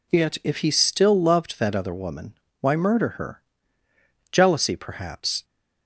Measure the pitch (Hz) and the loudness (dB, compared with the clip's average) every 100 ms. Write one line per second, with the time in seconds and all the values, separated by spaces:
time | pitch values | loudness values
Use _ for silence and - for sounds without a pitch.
0 | _ 175 156 - 151 - 156 - - - | _ 0 0 -2 -6 -2 -2 0 -2 2
1 | 196 202 165 170 - - 107 101 95 90 | 4 4 4 2 0 -4 -2 -2 -4 -6
2 | 92 71 95 - _ _ 135 156 190 233 | -8 -8 -14 -18 _ _ -2 0 0 0
3 | 170 - - - _ _ _ _ _ _ | -2 -4 -10 -10 _ _ _ _ _ _
4 | _ _ _ - 185 151 - 92 - - | _ _ _ 4 4 4 -2 -6 -8 -12
5 | 87 - - - _ _ _ _ | -12 -8 -8 -8 _ _ _ _